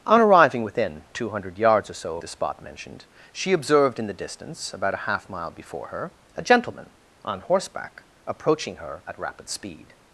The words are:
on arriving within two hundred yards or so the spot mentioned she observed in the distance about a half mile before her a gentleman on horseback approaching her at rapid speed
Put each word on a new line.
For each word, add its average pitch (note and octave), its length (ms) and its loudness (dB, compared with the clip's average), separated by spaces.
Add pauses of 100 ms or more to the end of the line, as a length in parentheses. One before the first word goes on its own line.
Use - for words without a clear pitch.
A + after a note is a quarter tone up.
on A3+ 140 6
arriving E3+ 440 8
within F#2 500 -2
two A2+ 180 -6
hundred F#2+ 280 -8
yards G#2+ 320 4
or - 40 -12
so E2+ 260 -8
the - 80 -14
spot - 340 -6
mentioned - 440 -16 (260)
she - 200 -2
observed C#3+ 460 4
in A2+ 80 -4
the G2+ 80 -6
distance - 580 -12
about G2 220 -2
a F#2 40 -8
half G2+ 300 -6
mile F2 220 -8
before - 380 -14
her B2 240 -10 (240)
a - 60 -8
gentleman A#3 480 0 (340)
on F#2+ 160 -8
horseback - 640 -4 (220)
approaching A#2 500 -4
her D#2 320 -12
at F2+ 100 -14
rapid D#2+ 300 -10
speed - 460 -14 (200)